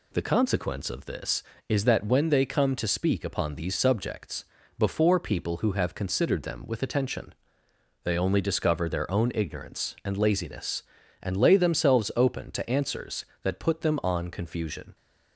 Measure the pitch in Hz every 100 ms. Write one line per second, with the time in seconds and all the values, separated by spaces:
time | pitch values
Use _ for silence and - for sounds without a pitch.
0 | _ - - 190 254 - - 67 - 64
1 | - 67 - - - - _ 104 113 113
2 | 104 127 160 143 135 - 139 131 110 -
3 | 165 110 85 - 76 71 87 - 127 120
4 | - - - - - _ _ - 104 -
5 | 165 180 - 90 85 85 110 92 90 -
6 | 98 - 160 87 69 60 85 110 127 143
7 | 135 - - - _ _ _ _ _ _
8 | 87 87 95 101 92 - 87 82 82 73
9 | - 98 120 - 98 69 - - - -
10 | 101 98 107 98 87 - - - _ _
11 | _ _ 95 92 131 190 170 156 147 131
12 | 104 - 127 - 57 - - 135 143 -
13 | - - - _ 98 92 - 160 160 -
14 | 92 87 87 - 85 85 82 - - -
15 | _ _ _